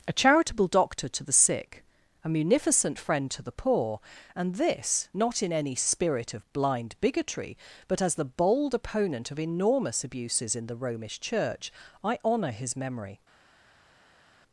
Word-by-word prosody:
A - - -2
charitable 270 - +5
doctor 185 +1 +1
to - - -5
the - - -11
sick, - - +6 0.4
a 160 - -6
munificent 170 - +3
friend 140 -6 -2
to - - -6
the 120 - -11
poor, 115 - -1 0.4
and 180 0 -3
this, 315 - 0
not 225 +4 0
in 190 -4 -1
any 150 -4 -2
spirit 125 -3 0
of 105 -4 -14
blind 135 -6 -2
bigotry, 280 +10 -3 0.3
but 185 0 -1
as 180 -5 +2
the 155 - -3
bold 215 - +1
opponent 185 - -3
of 150 - -8
enormous 175 - 0
abuses 120 -3 -2
in 115 -1 -8
the 120 - -8
Romish 115 -4 -7
church, - - -3 0.3
I 230 +4 -1
honour 225 - 0
his 125 +3 -5
memory. 120 -7 -8
160 Hz, 155 wpm, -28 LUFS, -, 0.4 s, sick